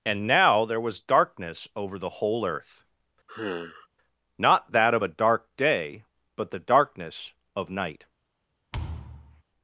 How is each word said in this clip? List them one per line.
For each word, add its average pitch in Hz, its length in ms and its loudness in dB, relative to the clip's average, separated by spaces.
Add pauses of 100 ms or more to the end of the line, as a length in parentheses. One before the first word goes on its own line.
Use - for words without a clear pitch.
And 104 200 -2
now 127 400 4
there 113 160 -4
was 117 180 -6
darkness 117 760 0
over 98 240 -8
the 90 100 -6
whole 107 360 -4
earth, - 380 -8 (1500)
not - 340 2
that 117 220 4
of 107 100 0
a 95 60 -2
dark 110 480 0
day, 110 480 -2 (320)
but 107 160 -6
the 95 80 -8
darkness 92 760 0 (220)
of 92 140 -6
night. 92 360 -6 (1600)